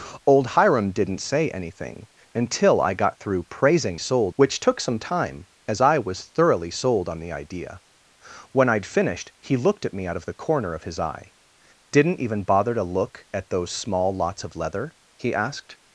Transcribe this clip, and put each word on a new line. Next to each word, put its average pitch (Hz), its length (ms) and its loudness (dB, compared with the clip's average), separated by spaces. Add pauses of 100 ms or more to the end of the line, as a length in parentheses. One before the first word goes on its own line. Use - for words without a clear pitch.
(240)
Old 139 220 6
Hiram 139 420 4
didn't 95 300 -2
say 147 320 -2
anything 82 560 -12 (260)
until 120 480 4
I 92 140 2
got 98 240 0
through 92 240 -2
praising 127 580 2
sold, 113 380 0
which 139 240 4
took - 220 0
some 117 180 -4
time 110 480 -4 (180)
as 110 160 -4
I 147 160 6
was 95 280 -4
thoroughly 107 460 0
sold 101 380 0
on 82 120 -6
the 85 100 -10
idea. 76 500 -10 (680)
When 127 180 4
I'd 107 160 2
finished, 143 460 -2 (100)
he - 140 0
looked 131 300 0
at 117 100 -6
me 92 140 -6
out 87 80 -4
of 90 80 -8
the - 100 -8
corner 110 400 -2
of - 80 -10
his 82 160 -8
eye. - 360 -6 (580)
"Didn't 151 260 4
even 110 240 -4
bother 104 320 2
to 110 80 -2
look 90 480 -4
at 95 200 -8
those 90 180 -2
small 95 480 -2
lots 90 260 -4
of 85 140 -12
leather?" 95 380 -6 (240)
he 120 160 -4
asked. 113 420 -6 (180)